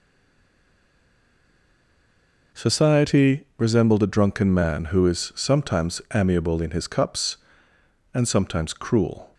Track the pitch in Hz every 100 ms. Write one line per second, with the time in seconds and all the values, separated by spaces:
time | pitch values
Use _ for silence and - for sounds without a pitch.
0 | _ _ _ _ _ _ _ _ _ _
1 | _ _ _ _ _ _ _ _ _ _
2 | _ _ _ _ _ - 120 - 151 147
3 | 147 143 139 135 _ - 113 117 113 107
4 | 101 107 101 - 98 92 82 78 80 92
5 | 90 87 - - - 143 - 90 85 -
6 | - 107 92 87 85 82 82 85 - -
7 | - - - - _ _ _ _ _ _
8 | _ 131 120 107 92 87 80 - - 120
9 | 90 - -